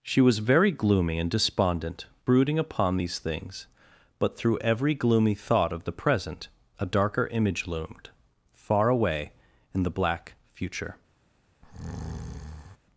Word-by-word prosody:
She 135 Hz, -, +3 dB
was 125 Hz, -4 st, +6 dB
very 140 Hz, -, +5 dB
gloomy 100 Hz, -, +1 dB
and 85 Hz, +1 st, -1 dB
despondent, 90 Hz, -5 st, 0 dB, 0.2 s
brooding 135 Hz, +5 st, +4 dB
upon 100 Hz, -12 st, 0 dB
these 90 Hz, -1 st, -3 dB
things, 90 Hz, +4 st, -7 dB, 0.5 s
but -, -, -1 dB
through 115 Hz, -2 st, +1 dB
every 115 Hz, +7 st, +1 dB
gloomy 115 Hz, -5 st, +3 dB
thought 100 Hz, -4 st, +1 dB
of 85 Hz, -1 st, -8 dB
the -, -, -5 dB
present -, -, -2 dB, 0.3 s
a -, -, -2 dB
darker 100 Hz, +1 st, +1 dB
image 110 Hz, -6 st, -1 dB
loomed, 80 Hz, -3 st, -9 dB, 0.4 s
far 105 Hz, +2 st, +1 dB
away 100 Hz, -12 st, 0 dB, 0.4 s
in 95 Hz, -, 0 dB
the 90 Hz, -, -2 dB
black 85 Hz, -1 st, -3 dB, 0.2 s
future. -, -, -8 dB
100 Hz, 130 wpm, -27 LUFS, 90-115 Hz, 0.5 s, was